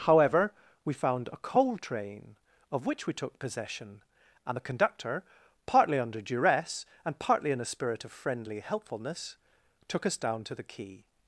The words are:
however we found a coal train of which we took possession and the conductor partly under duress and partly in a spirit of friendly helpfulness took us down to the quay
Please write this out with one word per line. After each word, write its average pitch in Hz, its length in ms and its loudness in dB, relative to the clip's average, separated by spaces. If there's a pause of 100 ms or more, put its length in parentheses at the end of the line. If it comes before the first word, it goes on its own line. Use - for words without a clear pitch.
however 160 460 6 (320)
we 147 120 0
found 127 360 0
a - 60 -14
coal 247 400 2
train 104 580 -8 (360)
of 143 160 -2
which 294 180 -4
we 165 80 -2
took - 240 -8
possession 107 640 -10 (460)
and 123 100 -4
the 123 60 -4
conductor 131 640 -2 (420)
partly 156 320 6
under 113 220 -2
duress 131 640 0 (200)
and 156 140 -6
partly 151 320 2
in 123 100 0
a 117 40 -4
spirit 120 400 -4
of 117 80 -14
friendly 110 480 -4
helpfulness 143 760 -6 (520)
took - 180 -2
us 185 100 -2
down 113 280 -2
to 131 100 -10
the 110 80 -10
quay 98 460 -14 (180)